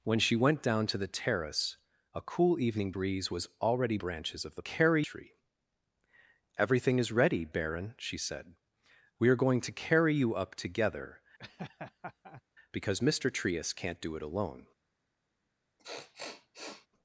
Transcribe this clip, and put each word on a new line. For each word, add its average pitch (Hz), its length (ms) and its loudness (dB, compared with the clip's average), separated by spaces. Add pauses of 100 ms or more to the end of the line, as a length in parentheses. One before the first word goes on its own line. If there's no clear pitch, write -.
When 113 160 4
she 117 160 4
went 139 280 4
down 95 240 2
to 101 100 -4
the 98 100 -2
terrace, - 680 -2 (380)
a 85 60 -6
cool 175 380 2
evening 107 320 0
breeze 95 420 -2
was 87 180 -4 (120)
already 117 400 0
branches 85 440 -6
of - 120 -12
the - 120 -10
carry 160 380 4
tree. - 340 -6 (1200)
"Everything 127 400 4
is 113 140 0
ready, 107 340 2
Baron," 82 520 -4
she - 200 -8
said; 78 380 -8 (640)
"we 117 80 6
are 123 140 6
going 127 200 4
to - 160 -8
carry 160 380 4
you 120 180 2
up 92 220 -4
together, 87 680 -4 (1500)
because 98 280 -2
Mister 131 300 2
Trius 85 420 -2
can't - 300 -6
do 80 140 -4
it 78 60 -8
alone. 76 440 -4 (2500)